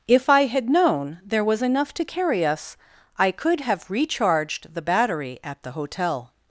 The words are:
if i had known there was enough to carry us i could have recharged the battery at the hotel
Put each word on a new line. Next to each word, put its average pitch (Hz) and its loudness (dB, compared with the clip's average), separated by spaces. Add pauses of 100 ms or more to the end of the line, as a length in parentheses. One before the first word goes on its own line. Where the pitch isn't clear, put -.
if 254 4
i 277 6
had 233 -2
known 175 2
there 214 0
was 214 0
enough 262 0
to 330 -2
carry 285 0
us 151 -2 (400)
i 190 2
could 311 -2
have 233 -4
recharged 185 -2
the 170 -6
battery 165 -2
at 143 -12
the 160 -10
hotel 147 -6 (200)